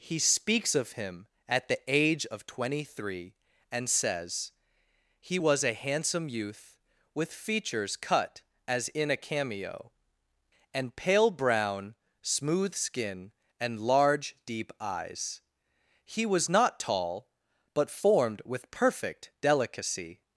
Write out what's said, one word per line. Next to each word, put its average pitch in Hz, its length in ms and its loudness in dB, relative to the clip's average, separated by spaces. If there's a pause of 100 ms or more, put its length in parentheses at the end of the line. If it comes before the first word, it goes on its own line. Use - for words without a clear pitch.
He 165 140 -4
speaks - 560 2
of 135 200 0
him 95 340 -8 (200)
at 123 200 0
the 123 100 0 (100)
age 147 380 2
of 110 220 -12
twenty 139 360 -4
three, 95 520 -8 (360)
and 123 160 -4
says: 87 640 -2 (680)
He - 180 -4
was 156 260 4
a 117 200 0
handsome 156 480 -2
youth, 104 500 -8 (340)
with 160 200 -2
features 127 640 -4
cut - 440 0 (240)
as 127 220 -2
in 147 240 -2
a 127 60 0
cameo, 110 760 -6 (840)
and 131 220 -4
pale 208 340 4
brown, 107 680 0 (260)
smooth 180 540 -2
skin, 98 580 -6 (260)
and 117 220 -4
large, 143 640 4
deep 113 340 -6
eyes; 90 600 -8 (640)
he 226 200 -2
was 185 220 2
not 190 320 4
tall, 92 480 -2 (460)
but 147 160 2
formed 131 560 4
with 120 260 -6
perfect - 600 -2 (100)
delicacy. 110 800 0 (160)